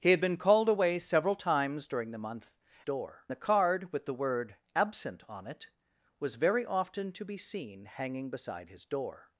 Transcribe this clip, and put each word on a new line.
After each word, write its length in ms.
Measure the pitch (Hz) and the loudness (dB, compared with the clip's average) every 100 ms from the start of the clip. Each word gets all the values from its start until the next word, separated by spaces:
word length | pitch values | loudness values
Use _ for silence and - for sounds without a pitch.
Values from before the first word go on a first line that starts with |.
He 80 | 180 | 6
had 120 | 180 | 4
been 160 | 185 175 | 4 2
called 300 | 185 214 220 | 6 6 6
away 300 | 202 180 175 | 4 2 2
several 380 | - 160 175 | 2 2 2
times 500 | 202 180 147 139 147 | -2 0 2 0 -4
during 240 | - 127 113 | -4 -4 -4
the 80 | 113 | -6
month 400 | 110 117 - _ _ - | -8 -10 -14 _ _ -10
door 420 | - 135 92 - - | -6 -4 -6 -12 -12
the 120 | 131 | -6
card 500 | - 208 175 185 180 | 2 4 4 2 -2
with 140 | 143 | -6
the 80 | - | -6
word 420 | 127 135 123 113 101 _ 160 | -2 0 0 -4 -12 _ 0
"absent" 480 | 214 - 247 90 - | 0 0 -4 -8 -14
on 180 | 101 | -14
it 220 | 98 156 - _ _ _ _ _ | -12 -14 -18 _ _ _ _ _
was 160 | 143 113 | -6 0
very 280 | 160 233 | 2 2
often 460 | 240 190 180 - 196 | 0 -2 -2 -6 -8
to 140 | 185 | -8
be 120 | 202 202 | -8 -2
seen 480 | - 214 120 98 | 0 0 -4 -14
hanging 440 | 104 - 131 131 131 | -16 -6 -6 -4 -6
beside 400 | 131 - 90 90 | -6 -6 -6 -10
his 160 | 95 | -16
door. 420 | - 139 117 - - | -6 -4 -4 -10 -20